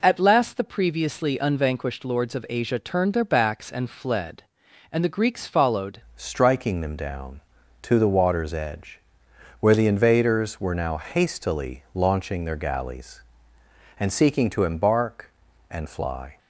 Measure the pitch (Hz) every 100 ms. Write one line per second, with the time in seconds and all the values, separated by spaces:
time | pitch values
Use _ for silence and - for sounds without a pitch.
0 | 185 185 190 226 240 - 220 - 180 160
1 | 156 - 151 135 143 139 135 127 131 -
2 | 127 123 120 131 - 120 117 123 - 180
3 | 190 220 226 131 110 107 - 123 127 -
4 | 131 110 82 71 _ _ _ - _ 160
5 | 170 190 233 233 - 165 131 107 98 -
6 | - - - - 127 131 120 90 78 76
7 | 73 69 67 69 _ _ _ _ - 117
8 | 107 95 90 85 78 80 76 78 - -
9 | _ _ _ _ - - 107 107 110 101
10 | 117 117 117 110 110 - 95 87 82 78
11 | - 175 175 - 98 78 65 65 _ 92
12 | 92 95 - 90 82 78 78 67 64 64
13 | - - - _ _ _ _ _ - -
14 | 98 - 151 135 113 - 90 82 101 113
15 | 120 - - _ _ _ _ 85 78 -
16 | 65 65 65 -